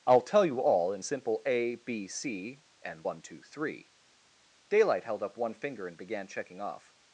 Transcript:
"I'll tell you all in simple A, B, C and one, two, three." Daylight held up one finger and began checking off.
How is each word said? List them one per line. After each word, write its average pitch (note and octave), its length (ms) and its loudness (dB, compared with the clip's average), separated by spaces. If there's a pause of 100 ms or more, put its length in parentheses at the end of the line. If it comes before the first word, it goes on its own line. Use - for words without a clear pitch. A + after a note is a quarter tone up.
"I'll B2+ 140 10
tell G3+ 240 4
you C3 140 0
all G2 340 4
in F#2+ 100 -8
simple B2 440 -2
A, A#2+ 300 0
B, A2+ 320 -6
C A2+ 560 -8 (180)
and D#2+ 260 -10
one, E2 200 -6
two, D#2+ 200 -18
three." A#2+ 500 -10 (760)
Daylight F3+ 360 4
held G#2+ 180 -4
up G2+ 140 -6
one A2+ 180 -4
finger A#2 320 -8
and E2+ 100 -10
began G2 300 -8
checking F#2+ 340 -12
off. - 340 -12 (180)